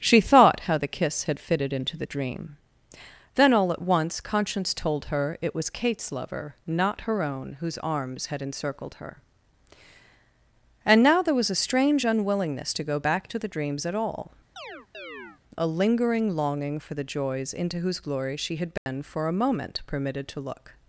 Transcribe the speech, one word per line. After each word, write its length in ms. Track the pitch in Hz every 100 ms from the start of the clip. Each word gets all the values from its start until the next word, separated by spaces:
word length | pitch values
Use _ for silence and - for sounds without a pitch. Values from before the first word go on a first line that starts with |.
She 160 | - 233
thought 420 | - 277 196 -
how 180 | - 156
the 80 | 143
kiss 380 | - 156 -
had 140 | - 143
fitted 320 | - 160 139
into 240 | 135 131
the 120 | 160 -
dream. 500 | 139 131 - 156 143 _ _ _ - - - _
Then 180 | - 277
all 200 | 233 185
at 100 | -
once 380 | 180 175 160 -
conscience 520 | - 208 202 202 185
told 340 | - 160 147 -
her 300 | 147 143 165
it 140 | 170 160
was 140 | -
Kate's 420 | - 240 220 -
lover, 420 | 131 - - 147 - -
not 340 | 165 190 -
her 220 | - 214
own, 320 | 151 135 135 135
whose 200 | 165 -
arms 480 | 160 151 127 127 -
had 140 | 139
encircled 560 | 139 135 143 - 143 -
her. 180 | - 139 _ _ _ _ _ - - - - _ _ _ _ _ _ _ -
And 160 | 220
now 180 | 262 339
there 140 | 330
was 160 | 262 208
a 60 | -
strange 480 | - 254 277 294
unwillingness 680 | 240 220 202 202 170 131 -
to 100 | -
go 160 | 151 147
back 260 | 151 180 -
to 120 | 226
the 80 | 208
dreams 360 | 156 147 143
at 120 | 170 202
all, 340 | 220 - - - _ 740 554 311 - 208 180 - - - _ -
a 80 | 165
lingering 720 | 160 202 233 240 226 220 160
longing 440 | 147 143 143 151
for 160 | - 147
the 80 |
joys 500 | 139 147 135 131 135
into 260 | - 175 175
whose 200 | 180 180
glory 360 | - 135 135 143
she 220 | - 160
had 160 | 170
been 280 | - 135 131
for 280 | - 160 160
a 120 | 180
moment 380 | 262 196 101 - -
permitted 400 | 139 139 135 139
to 140 | -
look. 300 | 135 - - -